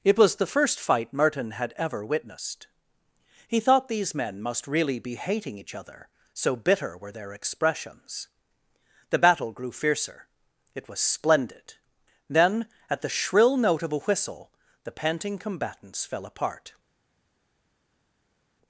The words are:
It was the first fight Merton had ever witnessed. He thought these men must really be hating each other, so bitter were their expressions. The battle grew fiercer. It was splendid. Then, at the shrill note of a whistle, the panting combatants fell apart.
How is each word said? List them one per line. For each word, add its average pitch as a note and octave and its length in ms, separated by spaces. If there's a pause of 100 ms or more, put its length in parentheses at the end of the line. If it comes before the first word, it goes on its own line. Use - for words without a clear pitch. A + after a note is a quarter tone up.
It G3 140
was G#3+ 180
the F3 120
first - 320
fight A#2 340
Merton C#3+ 380
had A#2 260
ever C3+ 260
witnessed. A#2+ 640 (800)
He A#3 120
thought C4 280
these G#3 280
men G#2+ 260
must A#2 260
really C#3+ 300
be A#2+ 180
hating D#3+ 440
each - 180
other, - 340 (240)
so C3+ 220
bitter A#2+ 420
were G2+ 140
their G2+ 220
expressions. - 960 (840)
The D3+ 80
battle D#3+ 320
grew B2 220
fiercer. - 560 (460)
It - 140
was G2+ 120
splendid. - 760 (540)
Then, F#3 380 (220)
at C#3 120
the C#3 80
shrill A#3 480
note F#3+ 260
of D3 100
a D3 60
whistle, F2 520 (340)
the - 80
panting E3+ 460
combatants B2 680
fell G2 200
apart. - 500 (2000)